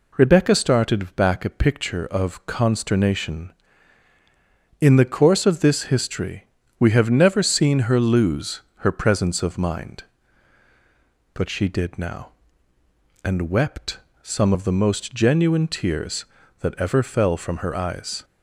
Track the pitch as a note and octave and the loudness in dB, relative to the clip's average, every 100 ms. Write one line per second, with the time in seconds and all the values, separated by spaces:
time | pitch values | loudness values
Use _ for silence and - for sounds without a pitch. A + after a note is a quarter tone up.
0 | _ - C3 F3+ - G#3 - A#2+ A2+ G#2+ | _ 2 6 6 4 0 2 0 2 -2
1 | F#2 - F#2+ F2+ G2 _ C#3+ - - F2+ | -4 0 0 0 -6 _ -2 -2 -8 -8
2 | - F#2+ F#2 - - - A#2 A2 - F#2+ | -6 -4 -4 -6 -12 -2 0 0 0 2
3 | G2+ F#2+ - D#2+ F2 _ _ _ _ _ | 2 0 -6 -10 -12 _ _ _ _ _
4 | _ _ _ _ _ _ _ _ D3 C3 | _ _ _ _ _ _ _ _ 6 6
5 | B2+ - D3+ F#3+ G#3 E3 D3 C#3+ - B2+ | 4 4 4 6 2 4 2 0 -2 -2
6 | - - F2+ F#2 _ _ _ _ A#2 A#2 | -2 -8 -8 -10 _ _ _ _ 4 4
7 | A2+ A#2+ F#3 A2+ - - D3 C#3 A2+ B2+ | 2 4 4 2 -2 0 2 2 0 0
8 | A#2 A#2+ G2+ C#2+ - - _ _ G2+ - | 2 4 2 -2 -8 -14 _ _ -4 0
9 | A2+ G2+ F2+ - F2 - F2+ D#2+ - - | 0 0 -2 -2 -6 -4 -4 -6 -10 -18
10 | - _ _ _ _ _ _ _ _ _ | -20 _ _ _ _ _ _ _ _ _
11 | _ _ _ - F#2 - G2 F#2 F2 - | _ _ _ -8 -6 -2 -2 -2 -6 -6
12 | F2 - - _ _ _ _ _ _ _ | -10 -10 -18 _ _ _ _ _ _ _
13 | _ _ G2 F#2 E2+ G2 D3 - - - | _ _ -4 -4 -2 -2 -2 -6 -16 -16
14 | _ _ - - G2+ F#2+ G2 F#2 G#2 G2 | _ _ -12 0 2 2 0 0 0 -2
15 | - A#2 A2+ D#3 E3 D#3+ D#3+ - F#2+ D2+ | -8 0 2 2 2 0 -2 -4 -4 -4
16 | - - - _ _ _ F2+ - F#2 C3+ | -6 -12 -14 _ _ _ -8 -4 -2 0
17 | B2 B2+ G2+ E2+ - E2+ F2+ F#2 F2+ F#2 | 0 0 0 -2 -6 -6 -6 -4 -6 -8
18 | - - _ _ | -12 -14 _ _